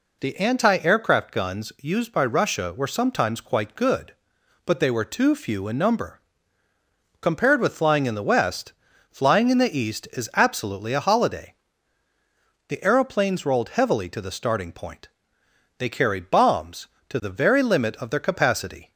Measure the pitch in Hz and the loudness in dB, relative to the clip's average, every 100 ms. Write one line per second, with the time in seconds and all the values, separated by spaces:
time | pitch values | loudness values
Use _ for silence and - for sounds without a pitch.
0 | _ _ 135 - 208 254 220 185 156 220 | _ _ -8 -2 -2 2 2 2 2 2
1 | 220 127 - 113 92 95 107 - 143 208 | 4 2 2 -4 -4 -4 -10 -10 -4 -4
2 | 233 165 131 143 208 - 90 95 135 - | -2 -2 0 0 0 -2 -6 -4 -6 -2
3 | 254 - 113 113 - 110 107 - 254 185 | -2 0 -2 -2 -2 -2 -2 -2 -2 -2
4 | - _ _ _ _ _ - 175 139 113 | -6 _ _ _ _ _ -4 0 2 0
5 | 107 - 269 302 - 101 98 123 202 226 | -4 0 2 2 -2 -4 -2 0 0 0
6 | 90 - _ _ _ _ _ _ _ _ | -6 -12 _ _ _ _ _ _ _ _
7 | _ _ 170 160 247 285 185 - 156 151 | _ _ -2 2 2 4 2 2 2 4
8 | 131 107 113 240 90 - - _ _ _ | 2 -2 0 2 2 -4 -14 _ _ _
9 | _ - 135 175 247 254 247 147 110 107 | _ 0 4 4 4 2 2 0 -4 -6
10 | - - 117 - 240 - 104 98 110 131 | -10 -10 -4 2 2 0 -6 -6 -4 -2
11 | - 226 196 80 - _ _ _ _ _ | 2 2 2 -2 -14 _ _ _ _ _
12 | _ _ _ _ _ _ _ 143 185 247 | _ _ _ _ _ _ _ -2 2 2
13 | 254 - 196 185 143 127 110 - 254 131 | 2 0 0 0 0 0 0 0 0 0
14 | 90 - 95 - 120 110 85 - 90 - | -2 -8 -8 -6 -4 -4 -4 -12 -14 -14
15 | - _ _ _ _ _ _ _ 127 - | -20 _ _ _ _ _ _ _ -8 0
16 | 123 95 87 185 247 107 78 - - _ | 0 0 2 4 4 2 -6 -18 -20 _
17 | _ 131 104 95 160 269 254 175 113 - | _ -6 -6 0 2 2 2 0 0 -4
18 | 120 147 - - 139 113 92 92 - | -6 -4 -4 0 0 0 -6 -14 -20